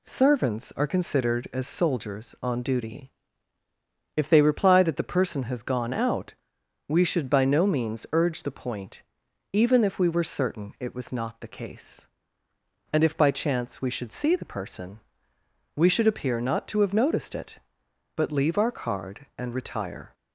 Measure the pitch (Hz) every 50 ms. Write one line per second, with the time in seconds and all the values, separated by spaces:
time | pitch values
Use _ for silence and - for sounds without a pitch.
0 | _ - - - 254 285 294 254 156 120 107 117 - - - - 147 143 - 185
1 | 175 - - 139 120 120 117 120 123 - - 131 127 - - - 180 156 135 117
2 | - 107 98 107 117 - - _ - 123 120 120 120 135 131 127 117 - - -
3 | 135 - _ _ _ _ _ _ _ _ _ _ _ _ _ _ _ _ _ _
4 | _ _ _ - 143 - 170 151 147 151 147 - - 190 185 185 180 165 147 -
5 | - - - 180 185 - - 139 127 113 127 120 - - 131 123 120 117 131 -
6 | 247 254 135 95 87 - - _ _ _ _ _ _ _ _ _ _ - 151 170
7 | 180 - - 165 143 127 147 135 135 135 143 151 185 208 175 131 117 110 110 110
8 | - - - 165 165 175 160 - - 143 - - - 127 113 101 98 101 - -
9 | _ _ _ _ _ _ _ _ _ _ - 208 233 226 254 247 220 196 - -
10 | 185 170 156 170 165 - - - 135 117 - 110 104 107 - _ 127 120 - 123
11 | 120 - 131 120 117 113 - _ - 107 - - 120 107 - - - - - -
12 | - _ _ _ _ _ _ _ _ _ _ _ _ _ _ _ _ _ - 156
13 | 156 160 - - 151 143 139 - - 156 131 123 123 - - - 135 127 - -
14 | 127 113 - - - 302 349 339 - - - 101 95 - - - 92 92 101 110
15 | _ _ _ _ _ _ _ _ _ _ _ _ _ _ _ 143 160 180 - -
16 | 220 220 202 - - 135 120 117 120 123 147 185 - - - 208 208 185 196 214
17 | 240 320 - 165 - - - 82 - - - - _ _ _ _ _ _ _ _
18 | _ _ _ - 156 156 151 143 139 156 165 202 214 240 240 - - 123 104 98
19 | 98 95 101 - - _ _ - 123 123 117 127 - - - 117 98 87 - -
20 | - - _ _ _ _